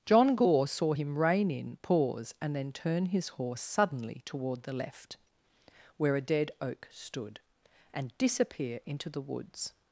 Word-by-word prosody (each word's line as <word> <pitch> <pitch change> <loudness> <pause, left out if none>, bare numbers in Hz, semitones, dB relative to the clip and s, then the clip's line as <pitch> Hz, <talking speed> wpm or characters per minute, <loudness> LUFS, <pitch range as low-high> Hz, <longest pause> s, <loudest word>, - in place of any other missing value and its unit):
John 245 +5 +8
Gore 165 - +6
saw 155 +2 +1
him 145 -1 -2
rein 175 +4 +5
in, 125 -2 -6
pause, 130 -9 +1
and 150 -1 -2
then 140 0 -4
turn 170 +5 0
his 185 -2 0
horse 125 -2 -5
suddenly 135 - 0
toward 130 -3 -5
the 135 - -8
left, 130 0 -8 0.8
where 145 -2 +3
a 140 - 0
dead 150 +2 +1
oak - - -6
stood, - - -9 0.5
and 130 -4 -6
disappear 235 - +1
into 145 +3 -6
the 145 -2 -6
woods. 135 - -7
145 Hz, 155 wpm, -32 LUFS, 130-175 Hz, 0.8 s, John